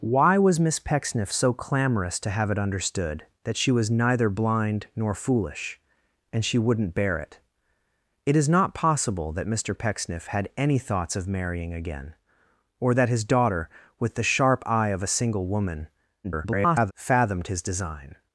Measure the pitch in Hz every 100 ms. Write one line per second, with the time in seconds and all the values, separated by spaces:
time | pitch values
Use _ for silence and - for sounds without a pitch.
0 | 113 131 160 196 196 165 160 - - 147
1 | - 120 101 - 131 123 - 135 135 110
2 | 87 - 107 95 104 104 101 95 - -
3 | 85 78 - _ - 117 - 120 107 117
4 | 120 123 110 98 113 113 107 104 - -
5 | 110 98 - 123 82 - - - _ _
6 | _ _ _ 117 107 123 113 113 98 95
7 | 101 82 69 - _ _ _ _ _ _
8 | _ _ - 151 143 175 190 - 165 151
9 | - 92 78 85 82 110 - 98 113 -
10 | - 85 - 104 98 - 143 135 - 98
11 | 85 101 92 95 90 87 85 85 85 71
12 | 69 - _ _ _ _ _ _ 127 123
13 | 120 120 107 127 120 90 80 - - _
14 | 117 - 113 - 131 127 - 113 107 95
15 | 95 - 120 104 92 104 98 78 78 _
16 | _ _ 98 82 85 - 175 156 104 -
17 | - 127 117 92 85 90 - 92 90 76
18 | 69 - _